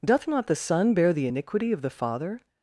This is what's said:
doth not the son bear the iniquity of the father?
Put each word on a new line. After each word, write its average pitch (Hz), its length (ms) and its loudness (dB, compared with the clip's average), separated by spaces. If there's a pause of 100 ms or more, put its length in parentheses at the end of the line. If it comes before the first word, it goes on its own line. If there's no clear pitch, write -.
doth 233 240 2
not 285 200 -2
the 156 80 2
son 185 380 2
bear 175 200 4
the 143 140 -2
iniquity 208 480 -2
of 160 80 -2
the 131 100 -4
father? 143 480 -6 (240)